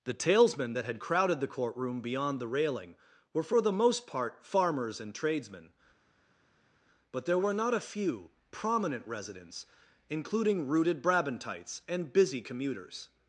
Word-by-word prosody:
The 125 - -4
talesmen 175 - +5
that 125 -1 -2
had 115 -2 -6
crowded 175 -3 +2
the 135 - -1
courtroom 125 0 -4
beyond 135 +3 -2
the 120 - -6
railing 125 - -1 0.4
were 160 - 0
for 230 +9 +4
the 215 -2 +2
most 240 +4 +3
part 125 -4 -5
farmers 145 - +1
and 105 -2 -10
tradesmen, 120 - -4 1.4
but 130 - -6
there 175 +1 +3
were 205 +2 +2
not 230 +3 +1
a 225 - +2
few 205 -1 -4 0.2
"prominent 205 - -1
residents," 100 -5 -10 0.4
including 180 +2 0
rooted 160 +2 +2
Brabantites 140 - 0
and 175 -2 -4
busy 185 -10 +4
commuters. 125 -5 -7
145 Hz, 145 wpm, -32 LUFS, 120-185 Hz, 1.4 s, talesmen